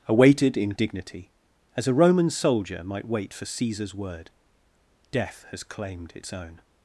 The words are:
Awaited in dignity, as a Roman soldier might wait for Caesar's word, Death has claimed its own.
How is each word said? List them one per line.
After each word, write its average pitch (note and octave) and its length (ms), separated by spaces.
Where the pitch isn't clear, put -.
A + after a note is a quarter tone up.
Awaited C3 500
in G#2 200
dignity, F#2 540
as A#2 120
a C3 60
Roman E3+ 360
soldier G2 540
might G2+ 240
wait A2 260
for - 120
Caesar's G#2 500
word, F2+ 360
Death - 400
has F#2 120
claimed F#2 520
its - 160
own. F2 300